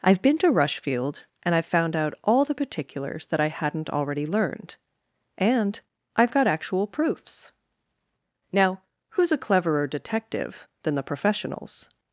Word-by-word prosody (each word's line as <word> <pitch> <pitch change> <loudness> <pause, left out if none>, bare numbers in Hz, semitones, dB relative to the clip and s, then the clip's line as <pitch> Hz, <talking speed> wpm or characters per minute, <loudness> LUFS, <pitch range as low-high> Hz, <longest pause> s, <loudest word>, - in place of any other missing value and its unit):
I've 190 0 +6
been 290 +4 +5
to 355 -1 +6
Rushfield 140 - 0 0.2
and 175 - +2
I've 165 0 +3
found 165 -1 +1
out 155 -1 0
all 245 +6 +5
the 295 0 -2
particulars 155 - -6
that 160 - -1
I 150 0 +3
hadn't 155 0 -4
already 145 0 -2
learned, 210 +8 -2 0.6
and, 210 0 +2 0.4
I've 235 +1 +5
got 275 -1 +4
actual 185 +6 0
proofs! 310 +9 -3 1.0
Now, 190 -1 +4 0.3
who's 355 -2 +3
a - - +4
cleverer 170 - +2
detective 220 +10 -5
than 155 -5 0
the 140 - -1
professionals?" 205 +10 -3
180 Hz, 145 wpm, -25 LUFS, 150-225 Hz, 1.0 s, I've